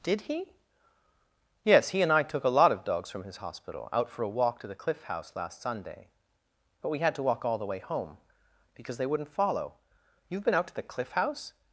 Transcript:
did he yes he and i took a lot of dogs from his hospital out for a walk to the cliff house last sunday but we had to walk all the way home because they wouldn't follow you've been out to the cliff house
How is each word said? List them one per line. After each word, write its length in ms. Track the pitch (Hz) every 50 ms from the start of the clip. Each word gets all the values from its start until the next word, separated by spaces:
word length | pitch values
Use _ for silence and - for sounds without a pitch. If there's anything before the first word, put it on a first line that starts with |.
| -
did 180 | 170 196 214
he 320 | - - 294 330 381 - - _ _ _ _ _ _ _ _ _ _ _ _ _ _ _ _ _ _ _ _ _ _
yes 260 | 214 202 135 - -
he 120 | - 190
and 100 | 185 160
i 120 | 156 156 143
took 200 | 147 - 139 -
a 60 | 131
lot 220 | 123 139 165 160
of 120 | 113 95 98
dogs 260 | 98 90 87 95 -
from 120 | - 98 92
his 140 | 98 92
hospital 500 | - 98 87 - - _ - - - 58 - -
out 160 | 117 120 -
for 140 | - - 117
a 60 | 101
walk 300 | 104 120 123 120 123 -
to 80 | -
the 80 | 101
cliff 320 | 98 - - 165 151 - -
house 280 | - 92 82 78 - _
last 260 | 98 87 85 - -
sunday 480 | - 123 117 107 90 82 - - - _ _ _ _ _ _ _ _ _ _ _ _ _ _ _
but 80 | - 147
we 120 | 156 139
had 140 | 165 160 -
to 60 | -
walk 220 | 135 131 117 - -
all 140 | 120 113 104
the 80 | 107
way 120 | 98 98 95
home 400 | - - 170 139 95 78 73 - _ _ _ _ _ _ _ _ _ _ _
because 220 | - 117 - 120
they 100 | 120 127
wouldn't 220 | 135 151 147 151 143
follow 460 | - - 202 196 139 87 76 69 - _ _ _ _ _ _ _ _ _ _ _
you've 160 | 175 196 202
been 100 | 233 196
out 140 | 165 180 -
to 60 | -
the 80 | -
cliff 300 | - - - - 123 -
house 400 | - 180 196 277 285 - - - _ _ _ _